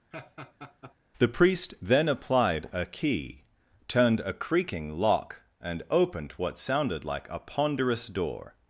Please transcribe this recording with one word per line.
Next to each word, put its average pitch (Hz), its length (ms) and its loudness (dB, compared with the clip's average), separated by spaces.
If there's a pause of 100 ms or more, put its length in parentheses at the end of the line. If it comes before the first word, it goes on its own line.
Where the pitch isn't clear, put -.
(1160)
The 123 120 4
priest 175 520 2
then 139 280 4
applied 110 640 2
a 90 120 -2
key, 80 580 -4 (440)
turned 120 320 4
a 95 140 -4
creaking 85 640 -2
lock 98 480 0 (180)
and 85 280 -6
opened 170 440 0
what 87 240 -4
sounded 117 480 -2
like 71 240 -6
a 82 100 -6
ponderous 131 680 -2
door. 76 480 -4 (140)